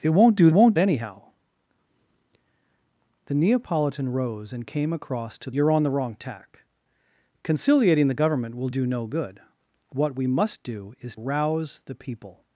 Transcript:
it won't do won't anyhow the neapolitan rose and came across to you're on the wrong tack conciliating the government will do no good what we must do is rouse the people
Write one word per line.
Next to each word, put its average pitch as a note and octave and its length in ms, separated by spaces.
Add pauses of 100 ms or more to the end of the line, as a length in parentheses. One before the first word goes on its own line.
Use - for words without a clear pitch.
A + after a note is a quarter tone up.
it D#3 80
won't G#3 260
do F3 140
won't G3+ 300
anyhow A#2 520 (2000)
the C#3 80
neapolitan D3+ 720
rose A#2 440
and A#2+ 140
came D3+ 260
across A#2+ 460
to - 120
you're D3 220
on D#3 120
the C#3+ 60
wrong C3 260
tack - 440 (840)
conciliating E3 680
the C3 60
government B2+ 420
will B2+ 120
do B2+ 200
no B2 200
good A2 340 (520)
what C#3 240
we C3 100
must D3 380
do G#2 360
is A#2+ 160
rouse D3+ 720
the C3 80
people A2 500 (100)